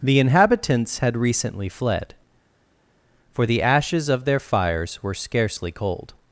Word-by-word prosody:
The 135 +1 +4
inhabitants 140 - +4
had 120 -2 0
recently 115 -4 -2
fled, 90 - -4 1.2
for 120 - 0
the 115 0 +1
ashes 145 +5 +2
of 130 -2 0
their 140 -1 +1
fires 85 -7 -2
were 100 0 -4
scarcely 105 -3 -3
cold. 90 +1 -7
120 Hz, 135 wpm, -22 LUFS, 100-135 Hz, 1.2 s, The